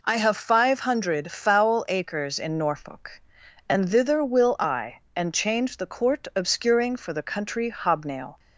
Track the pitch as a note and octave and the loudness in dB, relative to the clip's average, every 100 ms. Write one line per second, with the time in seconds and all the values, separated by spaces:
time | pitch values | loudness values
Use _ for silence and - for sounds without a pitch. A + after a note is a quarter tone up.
0 | - A3+ A3 G3+ - A3+ B3+ C4+ B3 A#3+ | -2 2 2 0 2 4 4 2 0 -2
1 | F3+ D3+ D#3 - G#3+ G3+ A3 A3+ - F#3 | 0 -2 -4 -2 4 4 4 2 0 -4
2 | F3+ D#3+ C#3+ - D#3+ D#3+ D3+ D3 - - | -2 -4 -4 -6 -4 -2 -2 -4 -10 -18
3 | - - _ _ - - - G3 F#3 A3 | -18 -20 _ _ -20 -20 -2 0 4 2
4 | B3+ D4+ C#4 B3 B3 - D#3 B2+ A2+ - | 4 0 2 4 4 2 -2 -2 -6 -12
5 | _ - F3 - G#3 A3+ B3+ - F3+ - | _ -4 -2 -2 -2 -2 -2 -4 -10 0
6 | A#3+ D4 - G3 F#3 - A#3 A#3 A#3+ B3 | 0 0 -2 -4 -2 -2 2 2 2 -4
7 | - D3+ - G#3 G#3 A#3 A#3 - F3+ D#3 | -6 -6 -4 -6 -4 -4 -6 -2 0 0
8 | D3+ C3+ - - _ | -2 -8 -10 -16 _